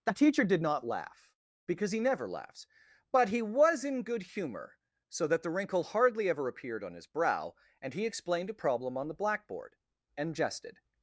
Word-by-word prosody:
The 225 Hz, -, +3 dB
teacher 290 Hz, +6 st, +6 dB
did 190 Hz, -6 st, +3 dB
not 150 Hz, -5 st, 0 dB
laugh, 115 Hz, -, -7 dB, 0.3 s
because 195 Hz, +3 st, -1 dB
he 220 Hz, -, 0 dB
never 260 Hz, +2 st, +1 dB
laughs; 435 Hz, -, -11 dB, 0.4 s
but 255 Hz, -4 st, +6 dB
he 235 Hz, +3 st, +1 dB
was 285 Hz, +8 st, +5 dB
in 270 Hz, -3 st, -2 dB
good 235 Hz, -3 st, -4 dB
humor, 180 Hz, -1 st, -8 dB, 0.3 s
so -, -, -1 dB
that 165 Hz, +1 st, +2 dB
the 170 Hz, -, -3 dB
wrinkle 185 Hz, 0 st, 0 dB
hardly 220 Hz, 0 st, +3 dB
ever 145 Hz, -5 st, 0 dB
appeared 115 Hz, -3 st, -7 dB
on -, -, -9 dB
his 85 Hz, -1 st, -16 dB
brow; -, -, 0 dB, 0.3 s
and 135 Hz, 0 st, -7 dB
he 205 Hz, +6 st, -2 dB
explained 180 Hz, -4 st, -2 dB
a -, -, -5 dB
problem 125 Hz, -, -1 dB
on 135 Hz, +2 st, -4 dB
the -, -, -6 dB
blackboard, 215 Hz, -, -4 dB, 0.4 s
and 150 Hz, +2 st, -4 dB
jested. 440 Hz, -, -3 dB
200 Hz, 190 wpm, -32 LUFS, 160-240 Hz, 0.4 s, teacher